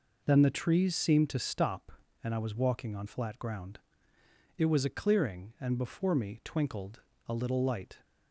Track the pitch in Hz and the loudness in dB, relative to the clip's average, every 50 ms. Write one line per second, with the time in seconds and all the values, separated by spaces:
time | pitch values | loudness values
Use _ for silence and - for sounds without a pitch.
0 | _ _ _ _ _ - 143 143 143 139 139 - - 170 165 180 190 185 170 - | _ _ _ _ _ 6 6 8 8 6 4 0 0 2 4 4 4 2 -2 -2
1 | - - 151 151 156 143 - 123 - - - - 170 117 95 - _ - - - | 2 4 4 4 4 2 0 -6 -6 -6 -2 0 0 0 -2 -6 _ -16 -20 -20
2 | _ _ _ _ - 117 113 113 110 110 104 117 127 127 120 - - 113 104 101 | _ _ _ _ -6 -4 -2 -2 -2 -4 -2 0 0 0 0 -2 -6 -8 -6 -6
3 | 101 104 - - 120 107 104 _ - 117 110 98 90 92 98 - _ _ _ _ | -8 -8 -6 -6 -6 -6 -6 _ -8 -6 -6 -6 -8 -12 -14 -16 _ _ _ _
4 | _ _ _ _ _ _ _ _ _ _ _ - 160 160 156 143 127 139 _ - | _ _ _ _ _ _ _ _ _ _ _ -2 0 2 2 2 2 0 _ -2
5 | - 202 214 208 151 107 90 90 92 110 - _ 139 123 123 120 127 - - - | 0 2 2 2 2 0 -4 -8 -12 -14 -12 _ -2 -2 -2 -2 -2 -6 -6 -2
6 | 190 185 175 139 107 98 107 - _ - - 156 151 - - 104 95 98 110 - | 0 2 2 2 0 -2 -8 -12 _ -6 -2 -2 -2 -2 -2 -8 -8 -8 -12 -18
7 | _ _ _ _ _ - 117 117 123 123 127 127 127 135 120 98 95 _ - - | _ _ _ _ _ -6 -4 -2 -2 0 0 0 0 0 -2 -4 -8 _ -18 -20
8 | _ _ _ _ _ _ | _ _ _ _ _ _